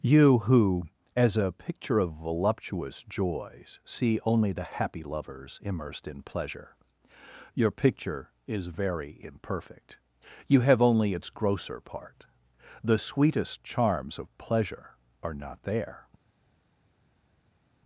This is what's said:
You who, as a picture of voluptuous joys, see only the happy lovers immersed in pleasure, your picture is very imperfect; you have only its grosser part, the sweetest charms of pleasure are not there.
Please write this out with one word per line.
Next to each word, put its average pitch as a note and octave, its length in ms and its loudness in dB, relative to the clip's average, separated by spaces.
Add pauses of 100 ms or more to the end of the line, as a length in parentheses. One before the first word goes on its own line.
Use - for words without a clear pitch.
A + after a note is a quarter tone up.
You C#3 360 8
who, G2+ 460 4 (300)
as A#2+ 220 2
a G2 140 2
picture - 480 -2
of F2 140 0
voluptuous E2 920 -2
joys, - 800 -6
see A2+ 400 -2
only A2+ 260 2
the F2 120 -6
happy - 400 -6
lovers C#2+ 560 -10
immersed D#2 480 -8
in C#2+ 140 -12
pleasure, - 520 -10 (800)
your A2 160 2
picture F2 600 -2 (160)
is G2 220 -4
very E2+ 540 -6
imperfect; - 760 -12 (500)
you C#3 140 6
have B2 180 4
only A2+ 320 4
its F2 160 -6
grosser G2+ 520 -4
part, - 440 -16 (580)
the A2+ 140 4
sweetest C#3 640 -2
charms F2 560 -2
of - 200 -12
pleasure - 580 -4 (260)
are E2 120 -6
not C#2+ 300 -12
there. - 440 -6 (1800)